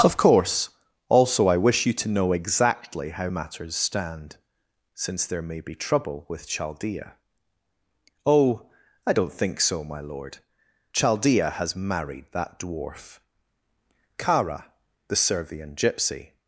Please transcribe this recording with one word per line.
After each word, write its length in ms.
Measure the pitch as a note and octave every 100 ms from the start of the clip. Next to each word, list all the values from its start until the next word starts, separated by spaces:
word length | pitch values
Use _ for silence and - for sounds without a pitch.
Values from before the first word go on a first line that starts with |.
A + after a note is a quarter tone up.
"Of 140 | F3 -
course. 520 | F#3+ G#2+ F2+ - - _ _ _ _
Also 380 | B2 B2+ - F#2+
I 100 | F2+
wish 280 | A2+ A#2
you 80 | B2+
to 160 | A2 A2
know 240 | G2+ F#2
exactly 760 | F2 F2+ - A#2+ - - D#2+ D2
how 180 | F#2 F#2
matters 480 | F2+ D#2 - E2+
stand, 600 | - - G2+ F2 D#2+ D2+ - _ _ _ _ _
since 320 | - - F#2 -
there 140 | F2
may 180 | E2 E2
be 160 | D2+
trouble 500 | - - C#3+ - D2 -
with 180 | D#2+ -
Chaldea." 680 | - D#2 D2+ A2 F2 - _ _ _ _ _ _ _ _ _ _ _
"Oh, 460 | C#3+ D3 C3+ A2 - _ _ _
I 60 | -
don't 220 | G#2+ F2+
think 260 | - G2 -
so, 240 | - E2+
my 160 | D2+ D2
lord. 380 | D2 C#2+ C#2 - _ _ _ _ _
Chaldea 580 | - C3 A2 C3 A#2 D#2
has 240 | E2 F2
married 520 | F#2+ G2 F2+ D2 C2+ C#2
that 300 | F2+ E2 _
dwarf." 580 | F2+ D#2+ C#2+ - - - _ _ _ _ _ _ _ _ _ -
"Kara, 540 | - D#3+ F2+ C#2+ - _ _ _ _
the 80 | G2+
Servian 580 | - F#2+ D#2 D#2 D2+
gypsy 560 | D2 A#2 - - C#2 D2 _